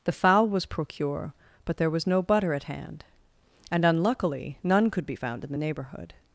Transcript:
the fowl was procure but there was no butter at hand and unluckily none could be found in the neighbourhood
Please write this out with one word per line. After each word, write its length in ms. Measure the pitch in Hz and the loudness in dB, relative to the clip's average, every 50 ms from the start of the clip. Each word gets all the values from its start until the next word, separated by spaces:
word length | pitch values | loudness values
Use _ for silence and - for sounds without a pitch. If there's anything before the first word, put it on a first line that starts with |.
| _ | _
the 60 | - | -4
fowl 380 | 156 - - 185 190 208 226 220 | -2 2 4 6 6 6 4 2
was 160 | 202 190 - | 0 -2 -4
procure 680 | - - - 151 - - - 147 143 143 151 - 143 - _ _ _ _ _ _ | -4 -6 -6 -6 -6 -6 -4 -4 -4 -4 -4 -6 -10 -12 _ _ _ _ _ _
but 120 | - 170 | -6 -2
there 140 | - 165 160 | 0 0 0
was 160 | 156 165 - | 2 0 0
no 160 | 185 185 190 | 2 2 2
butter 320 | 180 - 214 214 202 170 147 | 4 2 2 2 2 0 -2
at 100 | 143 - | -4 -4
hand 400 | - 143 143 - - 156 151 - _ _ _ _ _ _ _ _ _ _ _ _ - | -8 -10 -10 -10 -12 -14 -16 -18 _ _ _ _ _ _ _ _ _ _ _ _ -4
and 140 | 175 170 170 | 0 4 4
unluckily 720 | 170 165 165 175 220 254 - - 170 139 127 - - 139 - | 4 4 4 2 2 0 0 -2 -4 -4 -4 -8 -10 -12 -6
none 280 | - 180 185 202 220 226 | 0 2 4 4 4 2
could 140 | - 185 147 | 0 -2 -6
be 120 | - 131 | -6 -8
found 300 | - - 123 117 113 - | -6 -6 -6 -6 -8 -8
in 80 | 143 | -8
the 60 | 139 | -6
neighbourhood 580 | 143 151 156 151 139 135 131 - - 170 165 - - _ _ | -4 -4 -4 -4 -6 -8 -12 -12 -14 -14 -16 -18 -20 _ _